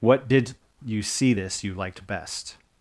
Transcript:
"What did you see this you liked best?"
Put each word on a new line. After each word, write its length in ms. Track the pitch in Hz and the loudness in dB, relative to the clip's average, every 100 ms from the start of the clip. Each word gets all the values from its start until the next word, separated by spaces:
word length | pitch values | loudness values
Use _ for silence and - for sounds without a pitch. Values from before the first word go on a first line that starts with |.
"What 280 | 110 135 127 | 6 4 4
did 280 | 135 117 - _ _ | 2 2 -10 _ _
you 180 | 123 107 | -6 -4
see 320 | 98 - 131 | -4 0 2
this 320 | 107 95 - | 2 -2 -6
you 100 | 101 | -8
liked 320 | 92 92 - 95 | -6 -8 -10 -10
best?" 480 | 95 76 - - - _ _ | -10 -8 -12 -14 -20 _ _